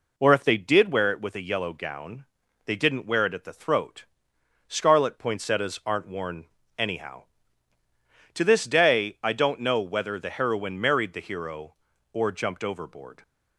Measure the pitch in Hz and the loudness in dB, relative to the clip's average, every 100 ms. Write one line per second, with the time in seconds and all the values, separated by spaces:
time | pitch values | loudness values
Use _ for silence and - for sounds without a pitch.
0 | _ _ 139 139 - 110 87 165 208 127 | _ _ 6 6 6 0 4 4 6 4
1 | 104 101 104 101 90 98 87 78 80 71 | 2 0 -6 -8 -6 -4 -4 -6 -10 -10
2 | 78 131 - _ _ _ - 104 151 131 | -12 -14 -18 _ _ _ -8 0 0 0
3 | 104 113 101 90 - - - 135 71 - | -2 0 0 -2 -12 -12 0 0 -2 -16
4 | - _ _ _ _ _ _ - 160 156 | -20 _ _ _ _ _ _ 0 4 4
5 | 131 - 123 104 - 107 101 - - 104 | 4 -4 -6 -6 -2 -2 -2 -6 -4 -4
6 | 95 95 92 85 80 _ _ - 110 82 | -4 -8 -6 -8 -14 _ _ -6 -4 -4
7 | 73 64 _ _ _ _ _ _ _ _ | -10 -18 _ _ _ _ _ _ _ _
8 | _ _ _ - 170 220 120 151 170 120 | _ _ _ -2 2 2 2 4 4 4
9 | 104 - 113 113 143 139 120 123 92 107 | 0 -4 -4 0 0 0 0 0 0 -4
10 | 104 101 90 - 127 107 98 95 123 143 | -4 -6 -8 -4 -2 -2 -4 -2 0 0
11 | 107 87 - 92 82 78 78 _ _ _ | -2 -8 -8 -8 -8 -10 -14 _ _ _
12 | _ 113 110 95 107 90 104 90 78 73 | _ -2 -2 -2 -6 -4 -6 -6 -12 -14
13 | 64 64 _ _ _ | -18 -20 _ _ _